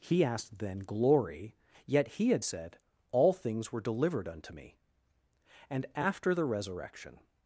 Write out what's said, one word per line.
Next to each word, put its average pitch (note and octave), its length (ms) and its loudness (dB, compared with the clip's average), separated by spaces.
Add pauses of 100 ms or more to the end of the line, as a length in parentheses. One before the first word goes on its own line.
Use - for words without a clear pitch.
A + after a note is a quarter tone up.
He F3 220 4
asked A#2 340 -2
then G2 220 -6
glory, G#2+ 720 2 (320)
yet C#3+ 340 0
He A#3 120 4
had B2+ 120 2
said, E2+ 380 -8 (320)
All C#3+ 220 6
things A2 400 -4
were A#2 80 -4
delivered A#2 480 -2
unto E2 240 -14
Me. D2+ 260 -16 (920)
And C3+ 240 -2
after F#3 400 0
the E3+ 100 2
resurrection. F#2+ 760 -4 (240)